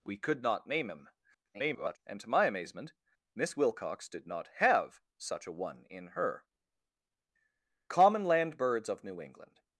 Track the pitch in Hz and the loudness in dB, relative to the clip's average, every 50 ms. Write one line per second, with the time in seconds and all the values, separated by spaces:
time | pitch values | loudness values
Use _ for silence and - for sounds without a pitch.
0 | _ - 101 101 - 151 151 131 120 120 107 92 - 113 139 160 143 101 80 71 | _ -8 -8 -4 -2 -2 -2 0 0 0 0 0 -2 -4 -4 -4 -4 -4 -8 -12
1 | 71 - _ _ _ _ _ _ _ _ _ 101 139 156 135 - - 85 - - | -16 -20 _ _ _ _ _ _ _ _ _ -4 -2 -2 -2 -2 -4 -6 -6 -8
2 | _ - 104 101 - 110 127 180 208 151 104 92 85 82 - 92 131 - _ _ | _ -12 -12 -12 -6 0 2 2 2 2 0 -4 -6 -8 -10 -12 -14 -14 _ _
3 | _ _ _ _ _ _ _ 107 147 175 - 139 143 120 110 - 98 78 90 - | _ _ _ _ _ _ _ -4 -4 -4 0 2 2 2 2 0 -6 -6 -6 -8
4 | - - - 82 71 85 87 85 - - - - 196 262 208 104 78 65 - - | -12 -12 -14 -14 -10 -8 -8 -8 -8 -10 -4 2 4 4 4 4 0 -4 -12 -20
5 | _ _ _ _ - - 90 - - 92 82 82 92 82 69 60 62 _ 92 92 | _ _ _ _ -8 -8 -8 -6 -6 -10 -8 -6 -8 -8 -8 -14 -18 _ -16 -16
6 | 90 87 - - 175 104 - - _ _ _ _ _ _ _ _ _ _ _ _ | -16 -10 -4 -2 -2 -2 -2 -6 _ _ _ _ _ _ _ _ _ _ _ _
7 | _ _ _ _ _ _ _ _ _ _ _ _ _ _ _ _ _ _ - 175 | _ _ _ _ _ _ _ _ _ _ _ _ _ _ _ _ _ _ 8 8
8 | 185 208 214 214 196 175 165 165 165 165 151 - 127 127 120 113 110 - 101 - | 8 8 8 4 2 4 4 4 4 0 0 0 0 2 2 0 0 -2 -6 -4
9 | - 98 92 87 76 67 64 - - - _ _ _ _ _ | -6 -10 -10 -10 -10 -12 -14 -20 -20 -20 _ _ _ _ _